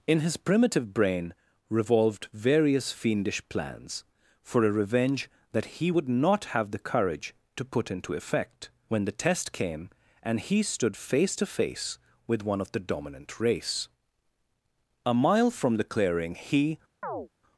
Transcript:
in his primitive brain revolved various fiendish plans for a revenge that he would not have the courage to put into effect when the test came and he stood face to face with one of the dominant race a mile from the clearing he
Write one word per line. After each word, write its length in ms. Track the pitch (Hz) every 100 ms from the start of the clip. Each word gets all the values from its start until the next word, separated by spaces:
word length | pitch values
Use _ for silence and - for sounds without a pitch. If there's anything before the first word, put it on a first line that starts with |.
| -
in 140 | 160
his 160 | 165 -
primitive 560 | - 208 240 160 113
brain 400 | 95 98 92 85 - _ _ _
revolved 580 | 110 104 113 110 101 -
various 580 | 107 117 151 151 139 -
fiendish 560 | - 117 107 98 - _
plans 540 | 101 73 58 65 - _ _ _ _
for 240 | - 123
a 60 | 107
revenge 580 | 104 101 120 131 135 - _ _
that 140 | 113
he 260 | - - 170
would 200 | 175 135
not 360 | 123 160 202
have 260 | - 120 104
the 80 | 104
courage 560 | - 127 95 76 - _ _ -
to 80 |
put 260 | 127 120 -
into 240 | 92 -
effect 560 | 80 - 151 - _ - _ _
when 180 | 110
the 60 | 101
test 420 | - 165 180 -
came 380 | - 92 78 92 _ _ _
and 180 | - 113
he 200 | - 208
stood 340 | - - 117
face 400 | - - 131 185 -
to 100 | -
face 520 | - 82 64 - - _ _ -
with 160 | 117
one 180 | 104 98
of 100 | 92
the 60 | 110
dominant 600 | 90 80 73 67 73 -
race 480 | 113 95 - - - _ _ _ _ _ _ _ _ _ _ _
a 100 | 123
mile 360 | 120 147 214 233
from 260 | - 131 110
the 80 |
clearing 500 | - 113 95 85 82
he 440 | - - 143 147 156 _ _ - - - _ _